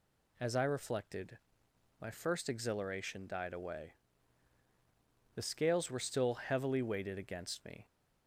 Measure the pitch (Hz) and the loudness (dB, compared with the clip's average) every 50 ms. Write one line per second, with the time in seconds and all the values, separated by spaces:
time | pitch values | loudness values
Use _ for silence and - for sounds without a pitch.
0 | _ _ _ _ _ _ _ - 123 117 117 127 131 143 143 135 - - 120 104 | _ _ _ _ _ _ _ -4 -2 2 2 4 4 4 2 0 0 0 -2 -2
1 | - _ - 92 92 - - - _ _ _ _ _ _ _ _ _ _ _ _ | -2 _ -8 -8 -8 -8 -12 -20 _ _ _ _ _ _ _ _ _ _ _ _
2 | - 117 - - - 165 175 170 - - 123 113 117 120 107 104 98 95 95 98 | -8 -8 -8 -2 0 0 0 2 0 -2 -2 0 0 0 0 2 0 0 -2 -2
3 | 95 - - 98 95 87 98 92 90 87 90 87 90 87 82 78 78 80 - _ | -4 -4 -6 -6 -6 -4 -2 -2 -2 -2 -2 -4 -4 -4 -4 -4 -6 -10 -16 _
4 | _ _ _ _ _ _ _ _ _ _ _ _ _ _ _ _ _ _ _ _ | _ _ _ _ _ _ _ _ _ _ _ _ _ _ _ _ _ _ _ _
5 | _ _ _ _ _ _ _ - - - - - 156 160 170 175 165 - 123 127 | _ _ _ _ _ _ _ -6 -4 -4 0 4 4 6 6 4 2 0 -2 -2
6 | - - - 139 127 123 120 - - - 135 131 135 135 135 135 123 113 104 98 | -2 0 4 4 4 4 4 0 0 0 0 2 4 4 4 4 4 2 0 0
7 | 95 98 98 95 92 - 95 87 87 - - - _ 82 82 82 - _ _ _ | 0 -2 -2 -4 -4 -4 -6 -4 -4 -4 -6 -6 _ -12 -12 -12 -16 _ _ _
8 | _ _ _ _ _ | _ _ _ _ _